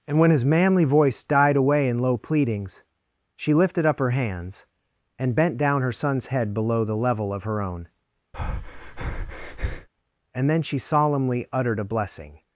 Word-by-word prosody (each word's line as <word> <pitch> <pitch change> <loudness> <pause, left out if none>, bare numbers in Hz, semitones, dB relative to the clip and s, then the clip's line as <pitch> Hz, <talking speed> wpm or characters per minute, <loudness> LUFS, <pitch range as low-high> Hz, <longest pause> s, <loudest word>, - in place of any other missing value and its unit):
And 150 +1 +1
when 165 0 +7
his 140 -6 +3
manly 175 +4 +4
voice 140 -3 +3
died 145 0 +4
away 140 +1 +3
in 120 -1 -1
low 125 0 +1
pleadings, 115 -8 -3 0.5
she 150 - 0
lifted 170 +1 +2
up 155 -1 +2
her 130 -2 0
hands, 100 -8 -4 0.5
and 125 -2 -2
bent 160 +1 +2
down 140 -2 +1
her 130 - -1
son's 135 +2 -1
head 125 -5 -2
below 110 +2 -1
the 110 0 -3
level 110 -4 -1
of 100 -1 -6
her 105 -1 -3
own; 90 -3 -8 2.5
and 130 +3 0
then 160 +1 +2
she 140 -1 -3
solemnly 140 -4 +1
uttered 120 -4 -1
a 105 - -4
blessing. 95 -8 -5
130 Hz, 160 wpm, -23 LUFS, 110-145 Hz, 2.5 s, when